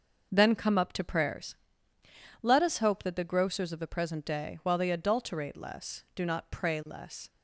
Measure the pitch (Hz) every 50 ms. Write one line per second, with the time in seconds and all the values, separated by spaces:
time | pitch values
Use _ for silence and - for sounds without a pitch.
0 | _ _ _ _ _ _ 185 190 208 226 226 - - 214 208 190 180 - - -
1 | 175 - - 165 151 139 - - - - - _ _ _ _ _ _ _ _ _
2 | _ - - - - - - - - 226 254 294 349 330 - - 226 214 196 -
3 | - 185 175 - 175 170 180 180 185 196 - - 185 165 170 160 165 - - 175
4 | 170 156 165 156 147 - 151 151 151 - - 160 _ 180 175 175 185 180 175 170
5 | 165 196 220 254 - - 185 156 147 143 - - - - - - - - - -
6 | _ _ _ - 180 170 165 - - _ - - - 170 160 156 151 151 147 -
7 | - - - - - - _ _